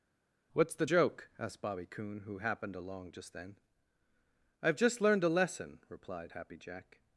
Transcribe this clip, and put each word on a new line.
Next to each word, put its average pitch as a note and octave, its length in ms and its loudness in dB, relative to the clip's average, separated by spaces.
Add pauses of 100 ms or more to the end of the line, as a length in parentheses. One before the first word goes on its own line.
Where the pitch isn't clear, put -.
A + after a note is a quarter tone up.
(520)
"What's D#3+ 220 2
the D#3 120 2
joke?" D3+ 540 4
asked A2 220 -8
Bobby G2 240 -2
Coon, G#2 380 -8
who G2+ 160 -8
happened G2+ 360 -2
along F#2 380 -8
just - 220 -14
then. F#2 240 -12 (1040)
"I've D#3 160 2
just A#3 240 4
learned G#3 220 6
a E3+ 60 6
lesson," D#3+ 500 0 (100)
replied E2+ 420 -10
Happy E2+ 240 -10
Jack. - 460 -14 (140)